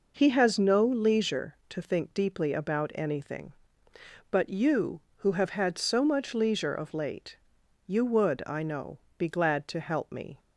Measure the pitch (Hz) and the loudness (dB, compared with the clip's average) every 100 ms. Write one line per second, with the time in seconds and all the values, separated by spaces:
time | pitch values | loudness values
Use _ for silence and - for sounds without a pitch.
0 | _ - 285 254 240 208 196 196 233 247 | _ 2 4 6 4 6 4 6 4 2
1 | 214 220 190 135 139 _ _ - - 180 | 2 2 0 -4 -6 _ _ -12 -2 -2
2 | - - 196 190 151 147 147 151 151 - | -2 -2 -2 0 -2 -2 -2 -2 -2 -4
3 | 156 147 - - 73 - _ _ _ - | -4 -4 -6 -12 -12 -20 _ _ _ -20
4 | - - _ 190 - 190 269 269 147 165 | -20 -20 _ 0 0 0 2 2 0 -6
5 | _ _ 196 185 185 208 185 175 - 233 | _ _ -2 0 -2 0 -4 -2 -2 0
6 | 294 277 277 233 220 214 151 - 151 156 | 2 0 -2 0 0 0 -2 -4 -6 -4
7 | 143 - - - _ _ _ _ - 202 | -4 -6 -14 -20 _ _ _ _ -4 -2
8 | 247 220 196 139 - 151 156 147 - 147 | 2 2 2 0 -4 -4 -4 -6 -8 -14
9 | _ _ 170 175 165 143 - 165 156 156 | _ _ -4 0 2 0 -4 -8 -4 -4
10 | - 123 - 139 _ | -4 -12 -12 -16 _